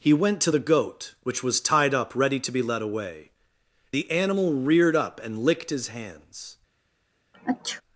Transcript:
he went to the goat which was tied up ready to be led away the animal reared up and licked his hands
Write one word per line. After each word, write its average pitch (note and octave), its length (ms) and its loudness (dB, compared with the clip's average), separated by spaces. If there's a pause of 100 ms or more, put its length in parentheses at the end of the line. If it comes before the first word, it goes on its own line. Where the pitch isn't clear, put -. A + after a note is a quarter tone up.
he D3+ 120 6
went F#3+ 280 2
to E3 100 0
the D3+ 120 2
goat A#2+ 540 -2 (100)
which B2+ 180 -4
was B2+ 160 0
tied C#3+ 340 2
up B2 220 -2
ready C3+ 240 2
to B2 140 -6
be B2+ 100 0
led A2+ 180 -2
away G2+ 500 -8 (600)
the C3+ 160 -4
animal F#3+ 440 0
reared D#3 420 4
up A#2+ 260 -2
and A2 180 -8
licked D#3 320 0
his C3 180 -6
hands G#2 680 -16 (1400)